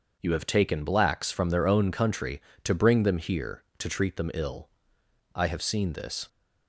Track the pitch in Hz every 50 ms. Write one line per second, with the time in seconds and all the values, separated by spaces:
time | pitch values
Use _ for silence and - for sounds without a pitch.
0 | _ _ _ _ - 87 82 78 - - - 104 98 - 85 78 76 80 92 107
1 | 101 78 82 - - - - - 92 85 85 87 76 92 101 107 104 95 87 -
2 | 117 110 101 - - 64 69 - _ _ - _ _ - 95 85 104 113 120 117
3 | 104 101 92 85 - - 95 78 62 53 50 - _ _ _ _ - - - -
4 | 98 95 - - 85 82 - 85 78 69 73 80 - _ _ _ _ _ _ _
5 | _ _ _ _ _ _ _ 90 90 82 80 85 - - - 107 101 87 73 -
6 | - - - - - - _ _ _ _ _ _ _